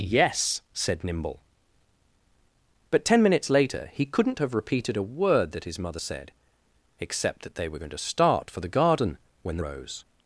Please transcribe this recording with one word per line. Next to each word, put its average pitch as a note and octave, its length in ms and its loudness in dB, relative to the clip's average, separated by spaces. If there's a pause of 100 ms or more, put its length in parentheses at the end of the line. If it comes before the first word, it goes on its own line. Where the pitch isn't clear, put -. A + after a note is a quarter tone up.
"Yes!" - 580 2 (120)
said E2+ 300 -4
Nimble. E2 360 -4 (1500)
But - 160 2
ten A#3 160 6
minutes F#3+ 280 4
later C3+ 440 2
he C#3+ 120 0
couldn't A#3+ 340 0
have B2+ 160 -2
repeated A#2+ 420 0
a G2+ 60 0
word B2+ 480 2
that - 140 -8
his E2 120 -8
mother E2+ 220 -6
said C#2+ 340 -10 (680)
except - 420 -4
that - 120 -14
they E2+ 140 -4
were D#2 100 -10
going D#2 120 -10
to D2 60 -10
start D3+ 540 0
for - 100 -8
the F2 80 -6
garden C#3 480 2 (260)
when E2+ 140 -4
the E2+ 60 -4
rose. C#2 460 -10 (220)